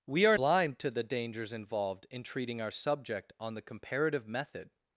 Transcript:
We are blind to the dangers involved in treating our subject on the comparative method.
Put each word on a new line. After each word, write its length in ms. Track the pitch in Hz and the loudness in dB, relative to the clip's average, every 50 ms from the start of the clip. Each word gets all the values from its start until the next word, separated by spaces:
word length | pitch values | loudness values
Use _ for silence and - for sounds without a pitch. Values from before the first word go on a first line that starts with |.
| _ | _
We 180 | - 135 170 202 | 0 4 6 6
are 120 | 220 214 | 8 6
blind 420 | 196 131 143 170 190 175 151 127 - | 6 6 6 6 6 4 2 -2 -2
to 100 | - 143 | -4 -2
the 120 | 113 120 | 0 0
dangers 500 | 113 107 131 120 117 117 107 113 113 104 | -2 0 -2 -2 -2 -4 -4 -6 -6 -6
involved 540 | 117 110 104 98 113 107 101 98 95 92 - _ | -6 -8 -6 -2 -2 0 0 0 -2 -6 -10 _
in 120 | 127 123 | -12 -10
treating 380 | 117 - - 135 127 120 120 117 | -10 -6 -4 -4 -4 -4 -4 -4
our 100 | 110 107 | -4 -4
subject 600 | - - - 147 147 143 120 - 110 98 - - - _ | -4 -2 0 0 0 -2 -2 -6 -6 -6 -6 -10 -14 _
on 140 | 113 113 110 | -8 -6 -6
the 80 | 107 | -8
comparative 680 | - - 113 104 - - 127 135 156 160 147 139 110 107 | -10 -10 -14 -14 -8 -6 -2 0 0 0 0 -2 -4 -4
method. 420 | 110 127 147 - - - 85 - _ _ _ _ _ | -6 -6 -6 -6 -10 -12 -12 -12 _ _ _ _ _